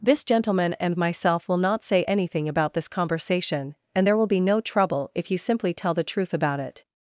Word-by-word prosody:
This 270 Hz, +6 st, +4 dB
gentleman 205 Hz, -7 st, +2 dB
and 175 Hz, 0 st, -1 dB
myself 170 Hz, 0 st, 0 dB
will 180 Hz, -, +1 dB
not 195 Hz, +5 st, +1 dB
say 185 Hz, -3 st, +2 dB
anything 175 Hz, -6 st, -1 dB
about 155 Hz, -1 st, 0 dB
this 165 Hz, -2 st, -3 dB
conversation 165 Hz, -4 st, -1 dB, 0.2 s
and 190 Hz, +1 st, +3 dB
there 205 Hz, +2 st, +4 dB
will 220 Hz, -1 st, +3 dB
be 195 Hz, -2 st, +2 dB
no 200 Hz, +4 st, +3 dB
trouble 190 Hz, -11 st, 0 dB
if 175 Hz, +2 st, -5 dB
you 185 Hz, -, 0 dB
simply 225 Hz, -4 st, -1 dB
tell 175 Hz, -2 st, -1 dB
the 170 Hz, -1 st, -1 dB
truth 190 Hz, 0 st, -4 dB
about 150 Hz, -4 st, 0 dB
it." 135 Hz, -, -10 dB
180 Hz, 215 wpm, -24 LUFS, 170-200 Hz, 0.2 s, This